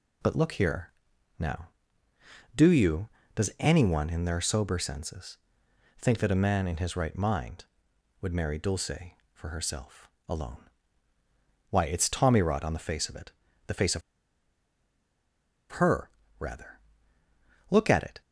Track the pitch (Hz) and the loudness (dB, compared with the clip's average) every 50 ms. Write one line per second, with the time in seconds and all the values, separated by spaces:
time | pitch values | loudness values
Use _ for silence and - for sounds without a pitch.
0 | _ _ _ _ - 92 - 135 160 160 - - 101 80 82 87 - - _ _ | _ _ _ _ -2 -2 0 0 -2 -2 0 0 0 0 0 -4 -10 -14 _ _
1 | _ _ _ _ _ _ _ - 87 76 - - 85 - _ _ _ _ _ _ | _ _ _ _ _ _ _ -6 -4 -4 -4 -8 -12 -20 _ _ _ _ _ _
2 | _ _ _ _ _ - - - - _ - - 151 180 180 139 101 82 78 82 | _ _ _ _ _ -20 -20 -20 -20 _ 4 6 6 8 8 6 4 4 2 0
3 | 107 - _ _ _ _ _ - 107 - - - - 156 170 - 123 92 82 76 | -6 -10 _ _ _ _ _ -2 -2 -2 -4 0 2 4 6 6 6 4 2 0
4 | 76 80 82 85 87 87 85 85 - - - 107 104 92 92 87 - - 69 71 | 0 -2 -2 -2 -2 -2 -2 -2 -2 0 0 0 0 0 -2 -4 -4 -6 -8 -10
5 | 73 - - - - - - _ _ _ _ _ _ _ _ _ _ _ _ - | -10 -12 -14 -14 -16 -16 -18 _ _ _ _ _ _ _ _ _ _ _ _ -4
6 | - 127 117 - 107 101 98 92 98 101 101 98 95 90 85 80 90 85 - 90 | 0 0 0 2 2 2 2 2 2 2 2 0 0 -2 -2 -4 -4 -4 -2 -4
7 | 82 78 78 90 98 107 107 82 62 58 85 - - _ _ _ _ _ _ _ | -4 -4 -4 -4 -2 -2 -2 -2 -4 -8 -14 -16 -20 _ _ _ _ _ _ _
8 | _ _ _ _ - 92 85 87 82 76 76 78 - 101 95 92 - - 71 - | _ _ _ _ -6 -4 -2 -2 -2 -2 -4 -4 -2 -2 -2 -2 -4 -8 -8 -10
9 | 87 87 _ _ _ _ _ - - 82 80 78 - - - 69 65 - - - | -12 -18 _ _ _ _ _ -14 -12 -10 -8 -6 -6 -6 -8 -8 -12 -16 -20 -20
10 | - _ _ _ _ - 87 78 71 62 - - - _ _ _ _ _ _ _ | -20 _ _ _ _ -6 -6 -6 -6 -8 -10 -16 -20 _ _ _ _ _ _ _
11 | _ _ _ _ _ _ _ _ _ _ _ _ _ _ - 95 82 71 87 87 | _ _ _ _ _ _ _ _ _ _ _ _ _ _ 0 0 0 0 -2 -2
12 | - - - - 135 131 123 107 87 80 69 73 - 78 80 80 - - 82 73 | -2 -2 0 2 4 6 6 6 4 2 0 -2 -2 -4 -6 -6 -6 -6 -6 -4
13 | - - - 80 - - _ _ _ _ _ _ _ - - - 104 - - - | -6 -8 -8 -16 -18 -18 _ _ _ _ _ _ _ -10 -2 0 0 0 0 -4
14 | _ _ _ _ _ _ _ _ _ _ _ _ _ _ _ _ _ _ _ _ | _ _ _ _ _ _ _ _ _ _ _ _ _ _ _ _ _ _ _ _
15 | _ _ _ _ _ _ _ _ _ _ _ _ _ _ - - 170 175 120 - | _ _ _ _ _ _ _ _ _ _ _ _ _ _ -2 2 2 2 2 0
16 | - _ _ _ _ _ _ _ 78 64 60 - - - - _ _ _ _ _ | -2 _ _ _ _ _ _ _ -10 -10 -8 -12 -16 -20 -20 _ _ _ _ _
17 | _ _ _ _ _ _ _ _ _ _ _ _ _ _ 185 214 214 - 120 78 | _ _ _ _ _ _ _ _ _ _ _ _ _ _ 2 4 6 6 2 2
18 | - - - - _ _ | 2 -4 -14 -18 _ _